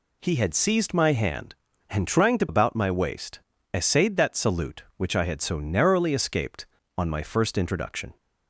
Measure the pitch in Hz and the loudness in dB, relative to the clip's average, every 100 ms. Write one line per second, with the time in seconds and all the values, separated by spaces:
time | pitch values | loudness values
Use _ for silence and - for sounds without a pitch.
0 | _ _ - 151 98 - - 220 - 175 | _ _ -2 0 0 2 2 2 0 2
1 | 156 131 101 65 - - _ _ _ 107 | 2 2 0 -2 -10 -20 _ _ _ -2
2 | 87 - 214 247 - 82 110 113 98 90 | 0 4 4 2 0 2 2 2 0 0
3 | 90 - - - _ _ _ - - 143 | -2 -4 -12 -16 _ _ _ -2 2 2
4 | 214 185 147 - 117 87 73 - - _ | 2 2 0 2 0 0 -4 -8 -20 _
5 | 92 95 85 78 - 82 76 90 170 185 | -2 0 -2 -2 -4 -4 -2 2 2 2
6 | 175 135 - 90 67 - - _ _ - | 0 -2 -2 -4 -4 -10 -20 _ _ -4
7 | 85 78 - 110 110 - 87 90 53 - | -2 -2 -2 0 0 0 -2 -2 -4 -8
8 | 71 - _ _ | -12 -18 _ _